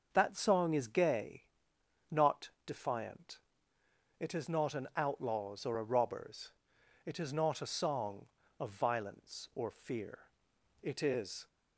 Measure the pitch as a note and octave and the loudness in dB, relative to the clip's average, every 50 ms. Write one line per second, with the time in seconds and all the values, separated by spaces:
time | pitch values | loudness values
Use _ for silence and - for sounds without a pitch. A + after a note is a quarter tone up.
0 | _ _ _ F#3+ G3+ - G3+ - - A3 G3 F3+ F3 E3 D#3 D3 B2+ A2 - F#3 | _ _ _ 4 4 4 0 -2 4 6 6 6 6 4 2 2 0 2 4 4
1 | F3+ D#3+ C3 G#2+ G2+ - - - _ _ _ _ _ _ _ _ _ _ _ _ | 6 6 4 2 -2 -6 -12 -16 _ _ _ _ _ _ _ _ _ _ _ _
2 | _ _ D#3+ D3+ D3+ C#3+ - - - - _ _ _ - D3 - - D3 B2 A2+ | _ _ 4 6 6 6 4 2 -10 -20 _ _ _ -12 -12 -4 -2 -2 -2 -2
3 | G#2+ G2+ - - E3+ - - - _ _ _ _ _ _ _ _ _ _ _ _ | -4 -6 -10 -14 -18 -20 -20 -20 _ _ _ _ _ _ _ _ _ _ _ _
4 | _ _ _ _ E3 D#3 - E3 C#3 - E3 D#3+ D3+ D3 D3+ C#3 C3 - _ D#3+ | _ _ _ _ -6 -4 -4 -6 -4 -2 0 0 0 0 -2 -4 -8 -4 _ -2
5 | D3+ C#3+ C#3+ - C#3 A#2+ A2 G#2+ G2+ G2+ G2+ G2 - B2+ A2+ A2+ A2 G#2+ B2 B2 | 0 0 -2 -2 -2 -2 -2 -2 -2 -6 -8 -6 -4 -4 -2 -2 -2 2 4 4
6 | A#2 A#2 A#2+ - - - - - - - _ _ _ _ _ _ _ _ _ _ | 4 2 -2 -10 -10 -12 -14 -16 -16 -18 _ _ _ _ _ _ _ _ _ _
7 | _ E3 - - E3+ C#3 C#3 D#3 D#3+ D#3 C#3 - C#3 - - - F#3 D#3+ C#3+ C3 | _ -10 -6 -6 -6 -2 0 2 2 2 0 -2 -6 -6 -4 0 0 0 2 0
8 | A2 G#2 G2+ G2 F#2 - _ _ _ _ _ _ C#3+ A2 G2+ - C3 A#2+ A#2+ A#2 | -2 -4 -6 -10 -16 -20 _ _ _ _ _ _ -8 -8 -2 0 0 2 2 0
9 | G#2 G2+ G#2+ - _ - - - - - _ - A#2+ G#2 - - - - C3+ A2+ | -4 -6 -10 -14 _ -16 -14 -14 -14 -10 _ -6 -6 -6 -6 -10 -8 -6 -4 -4
10 | G2+ - - - - _ _ _ _ _ _ _ _ _ _ _ - E3 C3 - | -4 -8 -12 -16 -20 _ _ _ _ _ _ _ _ _ _ _ -8 -6 -4 0
11 | D#3+ C#3+ B2+ B2 G2+ F#2 - - - _ _ _ _ _ _ | 0 0 0 0 -2 -6 -10 -12 -14 _ _ _ _ _ _